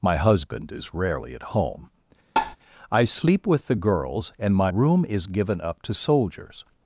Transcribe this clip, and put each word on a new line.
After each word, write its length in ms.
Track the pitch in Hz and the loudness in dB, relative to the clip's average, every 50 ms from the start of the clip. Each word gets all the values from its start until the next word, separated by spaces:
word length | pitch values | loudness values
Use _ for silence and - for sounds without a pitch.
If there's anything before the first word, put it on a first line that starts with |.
My 160 | - 92 85 | 2 2 0
husband 540 | 73 80 110 107 90 76 _ - 55 - - | 4 4 4 4 4 0 _ -12 -12 -12 -12
is 240 | - - - - - | -12 -14 -14 -12 -6
rarely 400 | 82 92 92 78 65 57 62 64 | -4 -2 -2 -2 -4 -6 -12 -16
at 180 | - - - - | -16 -14 -4 -2
home. 380 | 110 85 60 - - - - _ _ _ _ _ _ _ _ _ - - - - _ _ _ - - - - | -2 -2 -2 -6 -12 -18 -20 _ _ _ _ _ _ _ _ _ -2 -2 -2 -12 _ _ _ -20 -20 -8 0
I 140 | 107 113 123 | 2 2 2
sleep 420 | 113 - - - 160 185 196 - | 2 0 0 2 2 2 2 4
with 200 | 214 165 139 - | 2 0 0 2
the 100 | - 131 | -2 -2
girls, 600 | 101 85 107 98 80 67 64 69 107 - - _ | 0 2 2 2 2 0 -4 -6 -6 -8 -8 _
and 180 | - 107 101 98 | -4 0 2 4
my 140 | 95 95 | 4 4
room 400 | 95 92 101 131 151 175 180 170 | 2 2 2 4 4 4 2 2
is 240 | - 104 98 82 | 0 -2 -4 -4
given 320 | 95 90 104 98 95 101 85 | -4 -2 -2 0 0 -2 -4
up 220 | 80 82 85 _ | -4 -6 -8 _
to 120 | - - 101 | -8 -8 -8
soldiers. 720 | - - - 147 143 117 87 - - 92 - - - - _ _ _ _ | -4 0 2 2 2 2 0 -4 -10 -20 -20 -20 -20 -20 _ _ _ _